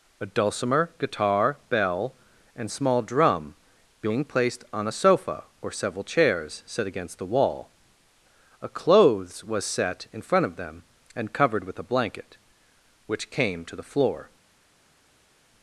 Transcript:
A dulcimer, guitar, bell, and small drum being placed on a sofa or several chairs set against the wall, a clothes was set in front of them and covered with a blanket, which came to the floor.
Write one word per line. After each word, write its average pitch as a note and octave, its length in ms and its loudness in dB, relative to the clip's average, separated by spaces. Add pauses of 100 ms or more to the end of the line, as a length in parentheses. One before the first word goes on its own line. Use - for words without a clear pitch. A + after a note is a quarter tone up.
(180)
A G#2 60 -6
dulcimer, B2 720 0
guitar, A2 580 2 (120)
bell, G2+ 460 0 (400)
and A2 160 -8
small B2+ 300 0
drum G#2 540 0 (460)
being A2+ 240 -2
placed B2 380 -2 (100)
on G#2 140 -4
a A2 40 -4
sofa - 520 2 (180)
or G#2 100 -6
several G2 320 -6
chairs F#2 640 0
set G#2+ 220 -4
against F2+ 300 -8
the F#2+ 80 -6
wall, F#2 460 -2 (880)
a A#2 80 -10
clothes B2+ 760 4
was G#2+ 220 -4
set - 480 -4
in A2 80 -10
front F3+ 240 2
of F2+ 100 -8
them E2+ 280 -12 (320)
and A2+ 180 -6
covered A2 300 2
with F#2 160 -12
a - 40 -12
blanket, - 540 -4 (720)
which - 240 -6
came F2+ 360 -2
to - 100 -14
the F2 80 -12
floor. G2+ 460 0 (1300)